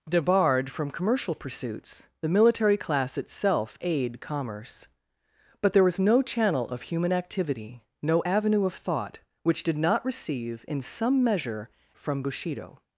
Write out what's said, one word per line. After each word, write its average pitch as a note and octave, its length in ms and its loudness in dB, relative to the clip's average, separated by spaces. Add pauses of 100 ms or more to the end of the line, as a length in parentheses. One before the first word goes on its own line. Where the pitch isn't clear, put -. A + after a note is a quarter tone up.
Debarred D#3 600 2
from C#3+ 220 -6
commercial F#3+ 440 -2
pursuits, - 720 -10 (140)
the D#3 80 -2
military G#3+ 460 4
class C#3 420 -2
itself C#3 640 -2
aid C3 380 -2
commerce; B2 680 -8 (720)
but G3 120 2
there G3 100 8
was F3+ 160 4
no G#3+ 220 4
channel F#3+ 480 0
of B2 140 -6
human E3+ 300 0
activity, B2 720 -4 (160)
no D#3+ 220 2
avenue G#3 420 2
of F#3 100 -2
thought, A#2+ 440 -4 (240)
which E3 200 0
did D#3+ 140 0
not E3 280 2
receive A#2+ 640 -4
in C#3+ 120 -2
some B3+ 440 0
measure B2 460 -2 (260)
from C#3 260 -4
Bushido. C3 580 -6 (180)